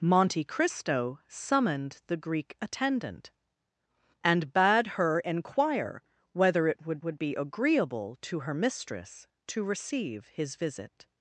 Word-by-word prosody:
Monte 185 -1 +5
Cristo 145 - 0
summoned 150 - 0
the 170 - -1
Greek 160 -2 -5
attendant, 265 +4 -3 0.9
and 170 -4 +4
bade 205 - +5
her 165 -3 +3
inquire 175 - -1 0.3
whether 180 -3 +5
it 160 0 -1
would 160 -2 -4
would 165 -3 -5
be 150 -3 -2
agreeable 140 - 0
to 170 - -4
her 150 0 -5
mistress 245 - -4 0.2
to 220 - -3
receive 205 - -4
his 150 -3 -5
visit. 160 -5 -7
170 Hz, 125 wpm, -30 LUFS, 150-210 Hz, 0.9 s, Monte